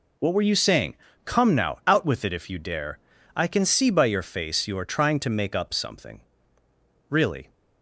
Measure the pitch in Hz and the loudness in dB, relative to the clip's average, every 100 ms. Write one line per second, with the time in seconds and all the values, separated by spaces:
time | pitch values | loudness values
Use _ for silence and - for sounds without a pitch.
0 | _ _ 151 190 208 202 - 160 85 - | _ _ 0 2 2 2 4 2 0 -8
1 | - _ - - 247 139 82 64 - 196 | -20 _ -2 2 4 4 2 0 2 4
2 | 160 117 101 87 - 90 82 80 73 - | 4 0 -2 -4 -6 -8 -6 -6 -8 -12
3 | _ _ _ - 175 202 190 - 262 170 | _ _ _ -4 -2 0 0 0 2 4
4 | 127 98 - 92 80 - - 95 92 - | 4 2 -4 -6 -4 -4 -4 -6 -4 0
5 | 147 151 135 107 101 95 - - - - | 0 0 -2 -2 -2 -4 -4 -6 -8 -14
6 | - - _ _ _ _ _ _ _ _ | -18 -20 _ _ _ _ _ _ _ _
7 | _ 151 123 69 - _ _ _ | _ 0 0 -2 -14 _ _ _